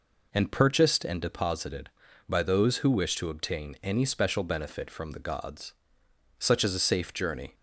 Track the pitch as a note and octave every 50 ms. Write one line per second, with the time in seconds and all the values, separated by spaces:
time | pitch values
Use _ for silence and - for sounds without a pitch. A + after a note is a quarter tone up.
0 | _ _ _ _ _ _ - G2+ G2 - - - C3+ C3+ C3+ - D#3+ D3+ - -
1 | - - - E2+ E2 E2 - - F#2+ F2 E2 D2+ - D2+ C#2 C2+ C2 - _ _
2 | _ - - - _ - F2+ F2 E2+ F#2 F#2+ G2 G#2 B2 B2 - - C3+ C3 G2
3 | E2+ D#2+ - - F#2 E2 D#2 D#2 - - F#2 D#2 D2+ C#2+ D2 - - F#2+ G2+ A#2
4 | C3+ C3 - - G#2 F#2 - G#2 F#2 D#2+ F2 D#2 D2+ D2+ - - D2 - - -
5 | E2+ D#2 D2 - - - D2+ - - C#2+ D2+ - - - _ _ _ _ _ _
6 | _ _ _ _ _ _ _ _ - - B2 - - G2+ F#2 F#2 - - - F2+
7 | E2+ - - - F#2 E2 D2+ C2 C#2 C#2 - _